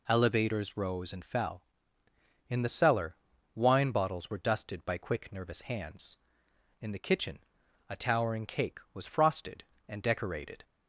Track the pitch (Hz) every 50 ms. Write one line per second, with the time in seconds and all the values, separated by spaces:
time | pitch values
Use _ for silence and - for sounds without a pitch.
0 | _ - 113 117 120 117 107 113 110 110 110 107 104 - - 107 98 92 92 90
1 | 90 90 - 92 - - - 120 107 90 92 92 _ _ _ _ _ _ _ _
2 | _ _ _ _ _ _ _ _ _ _ 123 123 120 120 - - 170 160 127 101
3 | 85 78 - _ _ _ _ _ _ _ _ 110 113 127 131 135 139 135 110 -
4 | 95 95 95 90 - - 107 95 - 117 107 - - - 98 87 - - 90 87
5 | - - 123 110 - - 98 95 92 95 90 - - - 123 107 87 85 - -
6 | - - - _ _ _ _ _ _ _ _ _ _ _ _ _ - 107 101 95
7 | - - 139 - - - - - _ _ _ _ _ _ _ _ _ _ 117 -
8 | - 123 117 117 117 113 113 113 110 - - - 123 - - - - _ _ 98
9 | - - - - 156 156 156 - - 92 92 - - _ _ _ _ - 107 104
10 | - 117 113 - - 95 85 76 71 - - - - _ _ _ _